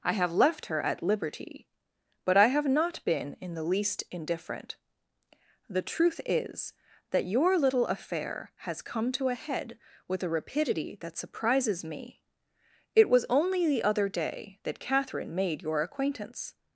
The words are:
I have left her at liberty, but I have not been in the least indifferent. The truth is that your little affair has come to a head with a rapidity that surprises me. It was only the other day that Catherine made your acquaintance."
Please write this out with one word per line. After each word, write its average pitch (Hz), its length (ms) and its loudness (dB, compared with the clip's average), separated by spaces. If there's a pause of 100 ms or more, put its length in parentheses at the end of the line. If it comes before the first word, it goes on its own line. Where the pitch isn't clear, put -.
I 190 100 0
have 180 200 0
left 277 340 2
her 156 140 -2
at - 220 -2
liberty, 180 640 -4 (580)
but 180 120 4
I 208 100 8
have 285 180 2
not 311 400 0
been 147 340 -2
in 180 140 -8
the 165 100 -4
least 190 480 -2
indifferent. - 640 -6 (920)
The 185 140 0
truth - 420 2
is - 480 -2 (380)
that - 140 2
your 302 320 2
little 262 300 2
affair - 720 -6
has - 240 -8
come 233 320 -2
to 262 160 -2
a 247 60 0
head 220 420 -6 (300)
with 185 160 -2
a 175 60 -2
rapidity 165 720 -2
that - 160 -10
surprises 226 680 -2
me. - 380 -10 (720)
It 220 140 10
was 247 200 6
only 349 380 4
the 285 160 2
other 202 260 2
day - 540 -4
that 156 160 -6
Catherine 208 560 -4
made 180 280 -2
your 156 180 0
acquaintance." - 760 -6 (200)